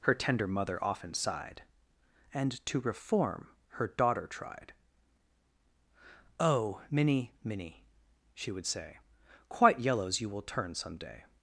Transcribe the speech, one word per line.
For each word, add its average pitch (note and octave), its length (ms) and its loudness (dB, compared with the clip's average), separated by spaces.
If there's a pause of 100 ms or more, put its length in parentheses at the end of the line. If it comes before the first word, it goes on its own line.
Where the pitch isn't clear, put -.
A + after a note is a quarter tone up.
Her C3 140 4
tender A2 320 0
mother F#2+ 360 -2
often F#2 300 -4
sighed, - 500 -6 (720)
And C3+ 320 -2
to - 140 -2
reform A#2+ 720 0 (200)
her - 180 -4
daughter A#2+ 400 2
tried. - 460 -12 (1700)
"Oh! B2 500 2
Minnie, C#3+ 440 2 (100)
Minnie," F#2+ 420 -8 (480)
she - 180 -8
would F#2 160 -6
say, D#2+ 320 -8 (500)
"Quite A#3 300 8
yellows A#2 420 2
you G#2+ 80 -4
will G2+ 140 -6
turn F2+ 320 -4
some E2+ 220 -8
day." A1+ 280 -14 (180)